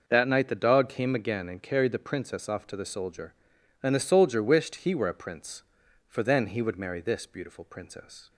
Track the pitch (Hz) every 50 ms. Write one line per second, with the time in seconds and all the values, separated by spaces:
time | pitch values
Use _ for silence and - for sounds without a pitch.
0 | _ _ 120 120 123 131 131 135 131 - 117 98 - 117 127 139 131 - - -
1 | 127 131 131 120 98 117 107 98 90 90 92 92 - - 139 135 131 127 113 113
2 | - - - 143 120 - - 92 - - 107 101 - - - 98 95 - - 104
3 | 92 92 85 - 82 82 _ _ _ _ _ _ _ _ _ _ - 135 135 135
4 | 131 - 185 190 190 147 117 113 104 110 156 160 160 - - - - 180 190 143
5 | 104 87 82 _ - 95 87 73 - - - - _ _ _ _ _ _ _ _
6 | _ _ - 127 104 120 139 139 113 92 92 120 117 110 98 90 98 90 90 87
7 | 82 117 113 - - _ _ 95 85 82 - - 85 _ - - 87 - - -
8 | - - - - - _ _